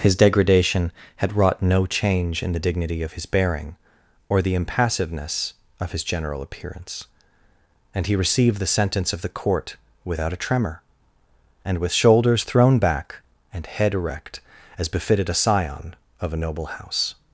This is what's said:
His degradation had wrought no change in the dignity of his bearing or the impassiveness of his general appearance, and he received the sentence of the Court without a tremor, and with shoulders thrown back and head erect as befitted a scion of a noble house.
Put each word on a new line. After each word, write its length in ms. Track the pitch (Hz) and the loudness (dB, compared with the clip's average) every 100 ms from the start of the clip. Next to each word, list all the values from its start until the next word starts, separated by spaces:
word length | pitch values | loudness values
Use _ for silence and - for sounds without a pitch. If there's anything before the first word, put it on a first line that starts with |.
His 140 | 101 | 4
degradation 760 | 95 104 101 92 92 90 92 85 - - - | 6 6 6 6 4 4 0 -2 -6 -20 -4
had 180 | 95 | -2
wrought 260 | 104 95 - | 2 2 2
no 240 | 92 95 | 2 2
change 560 | 92 - 104 92 87 82 | 2 -2 0 0 -2 -2
in 120 | 90 | -2
the 120 | 85 | -2
dignity 380 | 90 87 82 82 | -2 -2 -4 -4
of 100 | 80 | -6
his 140 | - - | -8 -2
bearing 480 | 95 92 78 73 - _ _ _ _ _ | 0 0 -2 -8 -16 _ _ _ _ _
or 120 | 98 | 0
the 140 | 92 | 2
impassiveness 1000 | 92 87 - 120 - 82 80 73 - - _ _ _ | 0 -2 0 0 0 -4 -6 -8 -8 -8 _ _ _
of 120 | 87 | -6
his 120 | - | -6
general 380 | - 85 78 69 | -4 -4 -4 -6
appearance, 640 | 69 - 76 - 87 - - _ _ _ _ _ _ _ _ | -10 -12 -12 -14 -14 -14 -16 _ _ _ _ _ _ _ _
and 140 | 101 92 | -4 0
he 80 | |
received 420 | 98 90 - 120 101 | 0 0 4 2 2
the 80 | |
sentence 480 | 95 - 101 98 90 | -2 0 0 0 -4
of 80 | - | -4
the 80 | 90 | -8
Court 480 | - 101 87 - - _ _ | -4 -2 -2 -4 -18 _ _
without 300 | 92 80 80 | -8 -4 -4
a 80 | 87 | -4
tremor, 400 | - 127 95 78 _ _ _ _ _ _ _ _ | -2 -2 -2 -6 _ _ _ _ _ _ _ _
and 140 | 98 90 | -6 -2
with 160 | 85 | -2
shoulders 500 | - 120 113 120 117 | 4 6 6 4 0
thrown 360 | - 123 127 127 | 2 4 6 6
back 380 | 92 73 - - _ _ _ | 4 0 -6 -20 _ _ _
and 140 | 87 - | -14 -12
head 260 | - 107 | -2 0
erect 480 | 98 82 80 - - _ - - - | 0 -4 -6 -12 -20 _ -20 -20 -6
as 100 | 82 | -4
befitted 400 | - - 104 95 | -4 2 2 2
a 60 | |
scion 640 | 87 - 101 80 69 82 - _ _ | 0 2 0 0 -8 -14 -18 _ _
of 100 | 87 | -6
a 60 | 80 | -4
noble 300 | 80 78 78 | -4 -6 -10
house. 480 | - - - - - _ | -12 -8 -6 -6 -10 _